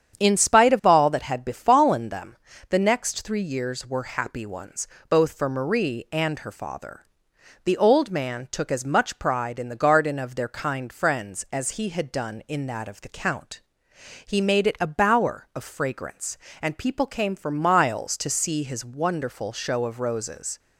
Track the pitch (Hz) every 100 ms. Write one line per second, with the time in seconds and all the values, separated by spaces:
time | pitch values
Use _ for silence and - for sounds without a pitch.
0 | _ _ 202 196 - 220 240 233 190 165
1 | 147 147 - 127 127 - - 262 302 135
2 | 113 98 101 - _ - - 185 202 240
3 | - - - 214 180 131 123 127 123 131
4 | 123 - 117 123 104 92 98 - - -
5 | _ 160 160 - 139 131 135 233 165 117
6 | - 156 160 151 165 - 80 67 - -
7 | _ _ _ _ - _ - 180 208 285
8 | 240 170 127 120 131 - 156 131 131 180
9 | 247 - 156 123 120 120 123 117 151 156
10 | 151 143 127 127 120 - 151 135 123 -
11 | 170 135 101 92 - 139 131 - 214 170
12 | 147 139 113 110 - 147 135 113 110 101
13 | - - 185 123 - - _ _ _ _
14 | - - - 202 196 202 202 - 175 151
15 | 202 233 180 101 _ - - - 139 -
16 | 76 _ - - - - 156 156 254 -
17 | 269 - 202 190 151 147 165 185 143 110
18 | 107 - 143 - - 151 135 127 120 131
19 | 170 170 127 - 101 - - 123 120 117
20 | 123 113 107 - - - _